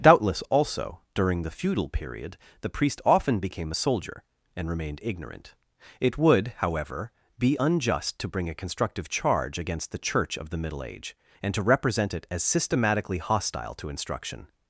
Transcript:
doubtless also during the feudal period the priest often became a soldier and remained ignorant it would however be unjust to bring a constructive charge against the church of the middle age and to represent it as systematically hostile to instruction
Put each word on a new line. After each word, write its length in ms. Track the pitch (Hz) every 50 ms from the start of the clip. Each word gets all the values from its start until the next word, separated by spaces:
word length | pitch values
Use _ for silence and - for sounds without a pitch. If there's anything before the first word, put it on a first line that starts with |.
doubtless 400 | - 156 170 - 107 98 90 - - _
also 520 | 117 139 147 - - - - - - - _ _ _
during 300 | - 95 92 90 85 82
the 100 | 80 -
feudal 340 | - - 190 196 117 78
period 500 | 69 - - 65 64 58 55 64 87 98 _ - - _ _
the 80 | - 104
priest 320 | - - 147 143 - - -
often 340 | 113 160 190 - - 123 98
became 320 | 87 92 - - 85 78
a 100 | 78 -
soldier 440 | - 143 127 95 - - - - _ _ _ _ _ _ _
and 140 | - 85 80
remained 320 | 85 82 80 76 73 71 104
ignorant 520 | 117 98 85 73 55 50 50 - - _ _ _ _ _ _ - - - _
it 180 | - 127 -
would 360 | - 151 165 135 98 104 120 -
however 540 | - - 90 80 78 73 - - 71 - 120 _ _ _ _ _
be 200 | - 120 127 147
unjust 640 | - 131 156 175 170 123 120 85 71 - - - -
to 80 | -
bring 200 | 92 - 95 87
a 80 | 85 78
constructive 540 | - - 87 - - 120 107 _ - 82 -
charge 480 | - - - 151 120 80 64 69 73
against 340 | 87 82 85 87 82 - -
the 60 | -
church 400 | 90 - - - 120 82 - -
of 140 | - - 78
the 80 | 87 82
middle 260 | 82 78 73 69 65
age 320 | 57 50 50 - - - _ _ _ _ _
and 120 | - 98 95
to 80 | 110
represent 500 | 95 107 127 - - 131 107 113 104 98
it 140 | - 82 - _
as 140 | 90 87 -
systematically 760 | - - 170 - - 170 131 113 107 107 104 104 - 92 87
hostile 560 | - - 110 101 - - - 64 58 53 -
to 120 | - - 76
instruction 600 | 71 71 - - 76 - - - - 55 - - _ _ _